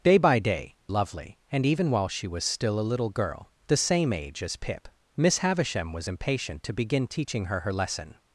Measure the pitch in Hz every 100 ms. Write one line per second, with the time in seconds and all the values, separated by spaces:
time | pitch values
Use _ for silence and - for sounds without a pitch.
0 | 175 190 165 123 104 82 - _ - 104
1 | 101 85 92 - _ 139 135 156 170 113
2 | 95 - 98 85 - - 113 107 110 123
3 | 113 98 92 71 - _ - 147 - 175
4 | 156 90 71 76 90 - - - - _
5 | _ - 170 - 185 180 151 101 82 82
6 | 90 92 - 135 - 76 - 101 110 139
7 | 123 - 143 120 92 95 101 95 92 -
8 | 78 - _